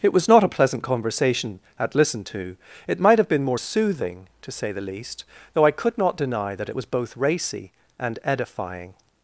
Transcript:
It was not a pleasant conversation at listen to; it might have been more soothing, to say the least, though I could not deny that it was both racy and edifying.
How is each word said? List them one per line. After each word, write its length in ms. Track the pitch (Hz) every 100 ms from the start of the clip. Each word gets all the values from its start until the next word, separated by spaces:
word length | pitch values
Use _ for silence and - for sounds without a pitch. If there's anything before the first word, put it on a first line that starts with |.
It 120 | 202
was 140 | 185 170
not 160 | 226
a 60 | 196
pleasant 320 | - 135 127
conversation 760 | - 123 113 - 131 120 113 95 _ _
at 140 | 117
listen 280 | 139 151 113
to; 300 | 95 104 92 92 - - -
it 120 | 175
might 200 | 196 226
have 100 | -
been 160 | 151
more 160 | 135 123
soothing, 680 | - 220 220 156 92 90 95 _
to 100 | -
say 200 | - 107
the 100 | 98
least, 420 | 98 95 - - - - -
though 120 | 160 151
I 60 |
could 260 | 147 233 226
not 180 | 185 -
deny 380 | 135 117 101 98
that 140 | 104
it 80 |
was 100 | 117
both 300 | 117 123 117
racy 560 | 120 139 170 - 104 98 _ _ -
and 200 | 123 113
edifying. 720 | - 131 120 - 92 90 90 95 _ _